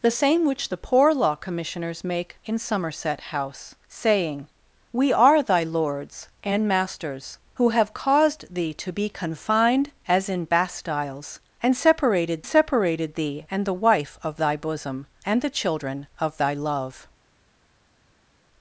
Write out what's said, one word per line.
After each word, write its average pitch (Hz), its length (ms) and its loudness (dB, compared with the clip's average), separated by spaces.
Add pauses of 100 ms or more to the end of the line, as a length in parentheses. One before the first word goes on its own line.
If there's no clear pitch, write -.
The 233 100 4
same 311 340 2
which 277 240 -2
the 180 120 -6
Poor 277 320 4
Law 190 220 2
Commissioners 170 680 -6
make 175 420 -4
in 220 120 -4
Somerset 165 640 -4
House, - 540 -8 (120)
saying, 160 600 -2 (440)
We 262 220 2
are 277 300 6
thy 180 200 2
lords 151 640 -4 (160)
and 208 240 0
masters, 185 720 -4 (180)
who 240 140 4
have 220 240 2
caused 294 580 0
thee 175 220 -4
to - 180 -8
be 208 180 -2
confined 226 840 0 (160)
as 190 200 2
in 180 180 -2
bastiles, 147 960 -4 (220)
and 247 160 2
separated 185 680 2
separated 180 720 2
thee 151 340 -4
and 196 160 -2
the 196 80 -2
wife 185 500 2
of 156 140 -6
thy 151 200 0
bosom, 147 500 -6 (180)
and 214 160 0
the 285 80 -2
children 143 560 -4 (140)
of 156 180 -2
thy 143 160 2
love. 143 560 -6 (1500)